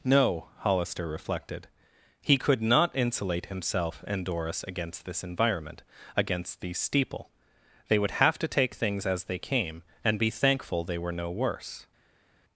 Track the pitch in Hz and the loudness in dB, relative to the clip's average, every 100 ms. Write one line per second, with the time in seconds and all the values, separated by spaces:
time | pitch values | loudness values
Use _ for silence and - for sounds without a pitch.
0 | 127 139 120 85 - - 107 95 87 - | 6 6 6 0 -8 -2 2 2 0 -4
1 | 82 78 - 85 - 78 - _ _ _ | -6 -6 -4 -4 -4 -12 -12 _ _ _
2 | _ _ - 139 - 127 110 127 170 131 | _ _ 2 4 4 2 4 4 4 2
3 | 120 - 98 87 - 95 - 95 85 - | 0 0 -2 -2 -2 -6 -2 0 -2 -4
4 | - 98 90 85 82 - - 90 82 - | -4 -4 -2 -2 -2 -4 -6 -6 -6 -8
5 | - 87 90 87 117 92 76 78 _ - | -8 -6 -6 0 2 2 -6 -14 _ -20
6 | - - 98 90 - - 90 87 - 143 | -4 -2 0 -2 -4 -8 -6 -4 0 0
7 | 135 - - _ _ _ _ _ _ 104 | 0 -6 -12 _ _ _ _ _ _ 2
8 | 101 - 143 - 160 - 131 - 107 101 | 2 4 4 4 -2 0 0 0 -2 0
9 | 95 90 - 92 - 131 85 80 - _ | 0 -2 -2 -6 -2 -2 -2 -8 -16 _
10 | 113 104 110 - 135 135 - 87 85 85 | 0 2 0 2 2 2 -2 -2 -2 -2
11 | 87 87 85 92 123 85 - - - _ | -2 -2 -4 -2 -2 -4 -10 -14 -18 _
12 | _ _ _ _ _ | _ _ _ _ _